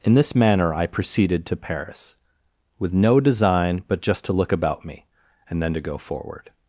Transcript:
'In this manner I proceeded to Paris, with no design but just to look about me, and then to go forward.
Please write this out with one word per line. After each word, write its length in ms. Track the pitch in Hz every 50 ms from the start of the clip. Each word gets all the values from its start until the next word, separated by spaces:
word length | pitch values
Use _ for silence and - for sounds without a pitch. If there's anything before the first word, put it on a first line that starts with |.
| -
'In 120 | - 113
this 180 | 135 147 - -
manner 400 | 127 113 110 104 92 87 82 80
I 140 | 80 85
proceeded 580 | - - - 117 - - - 101 87 92 82 80
to 120 | - -
Paris, 580 | - - - 85 73 69 - - - - - _ _ _ _ _ _ _ _ _ _ _ _ _
with 160 | _ 98 85 90
no 260 | 95 101 113 123 139
design 640 | 135 143 123 101 107 95 90 90 87 87 87 90 -
but 140 | - 98 87
just 240 | - 104 98 - -
to 60 | -
look 200 | 95 92 90 -
about 340 | 98 85 82 78 73 - -
me, 200 | 80 - - _ _ _ _ _ _ _ _ _ _
and 120 | 85 82
then 120 | 82 82 80
to 80 | 80
go 160 | 76 78 73
forward. 540 | 73 - - 73 69 - - - - _ - _ _ _